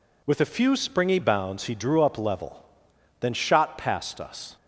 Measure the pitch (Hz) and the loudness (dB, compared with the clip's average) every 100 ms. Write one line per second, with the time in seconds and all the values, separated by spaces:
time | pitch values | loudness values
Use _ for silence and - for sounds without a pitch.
0 | _ _ - 147 151 - 262 269 - - | _ _ -2 0 0 2 2 2 0 0
1 | 180 190 117 101 95 95 - 110 117 160 | 2 2 2 0 -2 -6 -6 -4 0 4
2 | 143 - 107 92 76 - - _ _ _ | 2 2 -4 -4 -6 -14 -20 _ _ _
3 | _ _ 123 117 - 156 156 - 131 92 | _ _ -4 -2 4 4 4 -2 -4 -2
4 | - - 80 - - - | -6 -12 -14 -14 -16 -18